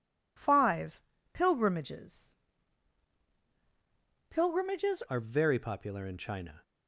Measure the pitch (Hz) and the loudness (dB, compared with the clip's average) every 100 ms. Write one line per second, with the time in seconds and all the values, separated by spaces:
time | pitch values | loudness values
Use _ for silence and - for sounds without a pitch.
0 | _ _ _ - - 285 240 165 160 - | _ _ _ -4 4 6 6 2 -6 -12
1 | _ _ _ - 359 277 214 170 143 - | _ _ _ 0 2 4 2 0 -6 -12
2 | - - - _ _ _ _ _ _ _ | -14 -20 -20 _ _ _ _ _ _ _
3 | _ _ _ _ _ _ _ _ _ _ | _ _ _ _ _ _ _ _ _ _
4 | _ _ _ - 349 330 381 392 403 381 | _ _ _ 0 2 2 -2 -2 -2 -2
5 | - 123 113 131 156 123 117 101 104 98 | -4 -6 -2 0 2 2 -2 -8 -8 -8
6 | 95 92 - 98 85 73 _ _ | -8 -8 -8 -8 -8 -14 _ _